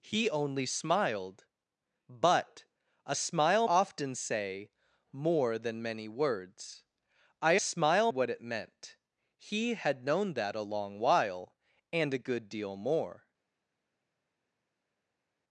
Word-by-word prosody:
He 220 +1 +1
only 140 -3 -2
smiled; 130 - -1 0.6
but 125 -2 +2 0.4
a - - -2
smile 175 +8 +4
often 175 - +2
say 100 -3 -4 0.4
more 145 -5 +1
than 115 0 -6
many 110 -1 -6
words. 110 -6 -4 0.6
I 160 +4 +6
smile 185 +5 +4
what 125 -2 0
it - - -6
meant; 115 -2 -9 0.4
he 225 +3 -2
had 140 - -2
known 170 +5 0
that 100 +1 -2
a 110 - -4
long 100 -1 -6
while 90 -3 +2 0.4
and 155 -4 +1
a 135 - 0
good 120 -4 -5
deal 100 -2 -7
more. 100 - -3
130 Hz, 110 wpm, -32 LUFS, 110-165 Hz, 0.6 s, I